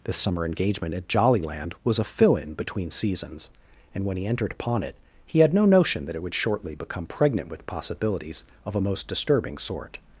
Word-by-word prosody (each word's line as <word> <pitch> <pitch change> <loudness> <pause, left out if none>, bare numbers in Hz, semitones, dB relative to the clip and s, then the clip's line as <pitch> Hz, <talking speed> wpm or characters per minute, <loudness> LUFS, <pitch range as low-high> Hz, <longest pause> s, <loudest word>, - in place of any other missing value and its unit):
This - - -1
summer 85 -2 +5
engagement 90 0 -3
at 90 -1 -8
Jollyland 85 -10 +1
was 115 -2 +1
a - - +1
"fill - - +3
in" 75 - -8
between 85 +3 -7
seasons 95 +3 +1 0.4
and 95 +1 -5
when 95 -1 -4
he 95 - -6
entered 110 -1 -3
upon 120 -4 -3
it - - -10 0.3
he 160 - 0
had 160 0 +6
no 205 +2 +4
notion 185 - +4
that - - -8
it 80 - -7
would 90 0 -8
shortly 105 -9 -2
become 85 +3 -9
pregnant 135 - -1
with - - -14
possibilities 90 -7 -5 0.2
of 105 +1 -8
a 105 - 0
most 100 0 -1
disturbing - - +4
sort. - - 0
100 Hz, 200 wpm, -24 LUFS, 85-115 Hz, 0.4 s, had